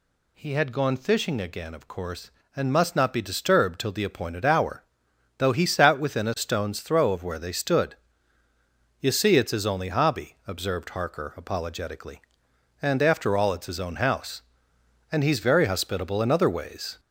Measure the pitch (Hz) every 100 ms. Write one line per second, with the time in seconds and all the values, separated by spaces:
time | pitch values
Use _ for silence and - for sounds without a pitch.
0 | _ _ _ _ 151 139 147 123 135 131
1 | - 220 - 127 90 90 80 78 - -
2 | 87 87 - _ _ - 135 147 170 147
3 | 131 120 98 92 - 190 98 85 110 101
4 | 98 - 85 85 135 156 92 - _ _
5 | _ _ _ _ 135 123 180 - 147 139
6 | 147 123 107 117 - 110 104 101 - 165
7 | 127 90 87 80 87 85 - 131 85 -
8 | _ _ _ _ _ _ _ _ _ _
9 | 135 - 214 160 110 110 104 95 92 104
10 | 156 127 76 _ - 85 95 90 - 92
11 | 87 - 73 - 85 95 82 82 80 76
12 | 78 71 _ _ _ _ _ _ 143 135
13 | 147 160 110 98 104 87 - 87 90 82
14 | 127 98 - - _ _ _ _ _ _
15 | _ 156 143 147 120 160 131 92 - 95
16 | 92 101 113 165 160 85 71 - - -
17 | _